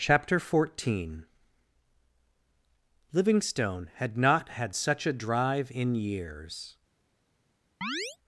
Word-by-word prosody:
CHAPTER 145 +4 +4
fourteen 105 - -1 1.9
Livingstone 150 - +1
had 125 -2 -4
not 140 +6 +5
had 115 -6 -6
such 150 - 0
a 155 - +3
drive 125 +3 -1
in 125 -1 -1
years. 90 -7 -7
125 Hz, 80 wpm, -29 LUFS, 100-145 Hz, 1.9 s, not